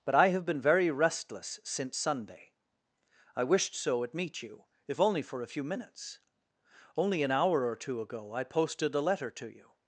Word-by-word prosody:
But 135 - 0
I 185 - +9
have 185 -1 -1
been 165 -5 -1
very 170 +5 +6
restless 160 +2 -1
since 135 -2 -4
Sunday. 130 -9 -3 0.8
I 125 - 0
wished 190 +9 +3
so 120 - 0
at 120 - -7
meet 175 -3 -4
you, - - -15 0.2
if 140 +2 -6
only 190 -6 +4
for 130 -2 -8
a - - -7
few 145 - -6
minutes. 140 - -8 0.8
Only 175 -2 +2
an 135 - +1
hour 135 0 +3
or 115 -2 -2
two 125 -4 -6
ago 110 -1 -9
I 130 +2 -2
posted 150 +1 -1
a 145 - +3
letter 190 +6 0
to - - -11
you." - - -22
145 Hz, 195 wpm, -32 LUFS, 130-170 Hz, 0.8 s, I